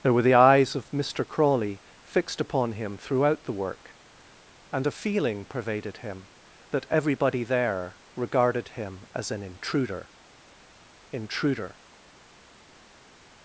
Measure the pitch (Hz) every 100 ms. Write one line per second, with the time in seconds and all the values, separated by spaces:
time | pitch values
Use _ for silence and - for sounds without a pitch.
0 | 135 120 120 123 131 139 135 139 - 143
1 | 143 - 127 - 147 131 104 98 - -
2 | - 185 - - 139 135 120 107 107 101
3 | - 131 143 156 - 101 95 - - -
4 | - - - - - - - 147 139 -
5 | 214 202 139 101 98 135 107 107 104 -
6 | 113 95 95 - - - - 139 - 160
7 | 147 135 135 127 113 127 120 95 90 -
8 | - - 120 135 123 120 - - 101 95
9 | - - 107 104 98 90 - 151 120 90
10 | - - - - - - - - - -
11 | - 131 110 - 147 120 92 - - -
12 | - - - - - - - - - -
13 | - - - -